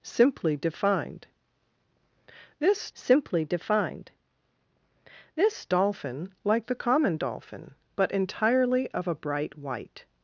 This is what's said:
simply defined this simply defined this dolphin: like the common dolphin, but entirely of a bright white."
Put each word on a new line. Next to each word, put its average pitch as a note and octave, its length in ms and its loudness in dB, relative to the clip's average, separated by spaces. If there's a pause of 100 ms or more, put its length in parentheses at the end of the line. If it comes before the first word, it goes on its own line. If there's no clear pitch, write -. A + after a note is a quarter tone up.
simply G3+ 540 2
defined E3+ 680 -2 (1300)
this G4 360 2
simply F#3+ 500 2
defined F3 640 -2 (1200)
this G4+ 300 2
dolphin: F3+ 680 -2 (140)
like A3 220 2
the B3 80 -2
common B3 420 2
dolphin, A#2 580 -8 (220)
but F#3+ 160 0
entirely B3 760 0
of F3+ 160 -4
a E3+ 80 -2
bright D3 440 -4
white." C3 460 -10 (180)